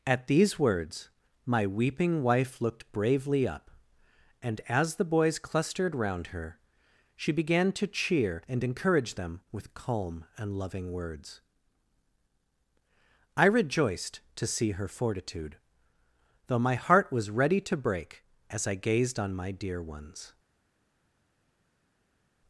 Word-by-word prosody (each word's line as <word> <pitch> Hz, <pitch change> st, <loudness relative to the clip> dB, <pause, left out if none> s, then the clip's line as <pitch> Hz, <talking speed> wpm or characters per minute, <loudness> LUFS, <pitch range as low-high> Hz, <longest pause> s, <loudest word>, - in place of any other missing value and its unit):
At 130 Hz, -1 st, +2 dB
these 190 Hz, +10 st, +5 dB
words 90 Hz, -, 0 dB, 0.4 s
my 115 Hz, -4 st, +2 dB
weeping 135 Hz, -, +1 dB
wife 125 Hz, +1 st, +2 dB
looked 115 Hz, 0 st, -4 dB
bravely 130 Hz, +4 st, +2 dB
up, -, -, -10 dB, 0.7 s
and, 115 Hz, -3 st, -5 dB
as 155 Hz, +7 st, +2 dB
the 205 Hz, -, 0 dB
boys 160 Hz, -1 st, +3 dB
clustered 160 Hz, +2 st, -1 dB
round 95 Hz, -, -3 dB
her, 80 Hz, -2 st, -11 dB, 0.6 s
she -, -, -1 dB
began 170 Hz, +4 st, +3 dB
to 205 Hz, +2 st, -2 dB
cheer 90 Hz, -, 0 dB
and 125 Hz, -1 st, -3 dB
encourage 125 Hz, -, +1 dB
them 85 Hz, -1 st, -9 dB
with 105 Hz, -2 st, -11 dB
calm 90 Hz, -9 st, -5 dB
and 100 Hz, -3 st, -6 dB
loving 95 Hz, -1 st, -7 dB
words. 85 Hz, -4 st, -9 dB, 1.9 s
I -, -, +7 dB
rejoiced 200 Hz, -, +2 dB
to -, -, -3 dB
see 110 Hz, -2 st, +1 dB
her 100 Hz, -1 st, -6 dB
fortitude, 95 Hz, -, -5 dB, 0.9 s
though 125 Hz, -, +1 dB
my 125 Hz, +1 st, +3 dB
heart 175 Hz, +10 st, +6 dB
was 115 Hz, -5 st, -2 dB
ready 140 Hz, -, +4 dB
to -, -, -2 dB
break 95 Hz, -, -4 dB, 0.3 s
as -, -, -3 dB
I 100 Hz, -, -1 dB
gazed 115 Hz, +5 st, +1 dB
on 100 Hz, -2 st, -3 dB
my 95 Hz, +1 st, -6 dB
dear 95 Hz, -2 st, -6 dB
ones... 75 Hz, -2 st, -13 dB
120 Hz, 130 wpm, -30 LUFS, 95-140 Hz, 1.9 s, I